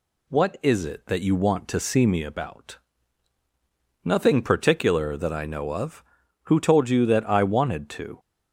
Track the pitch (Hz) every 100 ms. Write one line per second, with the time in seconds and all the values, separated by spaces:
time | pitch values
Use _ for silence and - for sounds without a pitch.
0 | _ _ _ 131 190 - 147 107 78 -
1 | - 92 98 95 101 95 - - - 135
2 | 120 87 73 78 78 - - - _ _
3 | _ _ _ _ _ _ _ _ _ _
4 | - 196 247 143 - 87 - 165 104 82
5 | 76 73 82 76 76 78 73 82 151 -
6 | _ _ _ _ - 156 - 156 123 123
7 | 117 110 110 104 98 110 143 80 73 -
8 | - - _ _ _